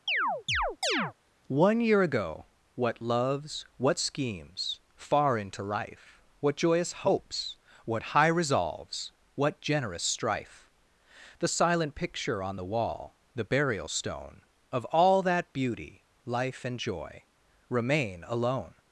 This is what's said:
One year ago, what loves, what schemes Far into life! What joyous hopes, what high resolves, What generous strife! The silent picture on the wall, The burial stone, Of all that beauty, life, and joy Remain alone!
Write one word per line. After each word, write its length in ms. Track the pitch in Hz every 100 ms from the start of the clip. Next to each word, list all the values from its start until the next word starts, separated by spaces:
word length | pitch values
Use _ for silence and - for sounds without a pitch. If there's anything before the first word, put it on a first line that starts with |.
| - 1077 1077 622 - 1077 698 349 587 349 165 - _ _ _
One 320 | 131 190 226
year 220 | 226 202
ago, 460 | 180 127 87 - - _ _
what 300 | - 120 -
loves, 640 | 117 120 127 139 151 - - -
what 220 | 127 180
schemes 800 | - - 127 92 73 - - - _
Far 420 | _ - 147 147 117
into 240 | 98 -
life! 640 | 101 104 113 - - - _ _
What 160 | 143
joyous 500 | 143 170 170 175 -
hopes, 520 | 196 170 - - - - _ -
what 300 | - 113 -
high 180 | 147 160
resolves, 760 | 165 156 120 85 - - - - _ _
What 260 | - 147 151
generous 420 | - 147 117 85
strife! 680 | - - 120 95 - - - _ _ _ _ - - -
The 60 | 165
silent 460 | - 170 175 151
picture 480 | - 170 - - 104
on 160 | 95 98
the 80 |
wall, 540 | 92 113 104 - - _ _ 120
The 80 |
burial 460 | 104 131 143 98 76
stone, 500 | - 107 76 69 87 _ _ _
Of 140 | 127 113
all 360 | 160 185 190
that 280 | 185 175 175
beauty, 520 | 135 127 104 76 101 _ _
life, 400 | - 120 131 -
and 160 | 127 123
joy 440 | - 87 73 - _ _ _ _ _
Remain 540 | 123 120 156 113 87
alone! 500 | - 120 120 131 - - _